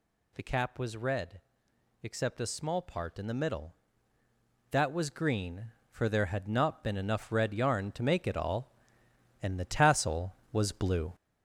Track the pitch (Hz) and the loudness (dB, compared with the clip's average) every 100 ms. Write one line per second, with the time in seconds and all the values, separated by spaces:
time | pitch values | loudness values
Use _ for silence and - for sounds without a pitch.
0 | _ _ _ - - 131 123 - 123 110 | _ _ _ -16 -4 -4 -4 -4 -8 -4
1 | 127 135 85 92 _ _ _ _ _ _ | -4 -4 -6 -14 _ _ _ _ _ _
2 | 117 - 127 - 113 - 151 175 - 87 | -12 -4 -4 -2 -6 -6 -4 -4 -4 -8
3 | 85 - 104 123 156 87 80 _ _ _ | -6 -6 -6 -2 -2 -4 -8 _ _ _
4 | _ _ _ _ _ _ _ 135 147 165 | _ _ _ _ _ _ _ 0 0 0
5 | 147 - 160 113 90 87 113 - _ - | -4 0 0 0 -2 -8 -12 -16 _ -2
6 | 113 107 98 104 98 113 151 - 113 101 | 2 4 2 0 0 2 2 0 -4 -2
7 | 98 107 - 110 110 104 135 110 101 - | 0 -2 0 2 2 2 2 2 -2 -2
8 | 120 180 - 82 80 101 135 _ _ _ | 0 2 0 -2 0 -2 -4 _ _ _
9 | _ _ _ _ 98 92 90 - 151 143 | _ _ _ _ -4 -2 -2 6 6 6
10 | - 80 92 - _ 107 104 - 95 90 | 2 0 -4 -10 _ 0 2 2 2 2
11 | 80 - _ _ | 0 -8 _ _